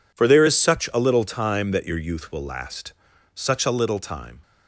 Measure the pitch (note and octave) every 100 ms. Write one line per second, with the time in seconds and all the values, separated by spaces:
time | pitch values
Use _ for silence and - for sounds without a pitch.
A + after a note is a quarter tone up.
0 | _ - A#2+ D3 D#3 - - D#3+ - A#2+
1 | B2+ B2 G#2 - A2 G2+ G2+ F#2 - E2
2 | D#2+ E2 - D#2 C#2 C2 B1+ - - _
3 | _ _ _ - - B2+ C3+ A#2+ A2+ G2+
4 | - D2 A#1 A#1 _ _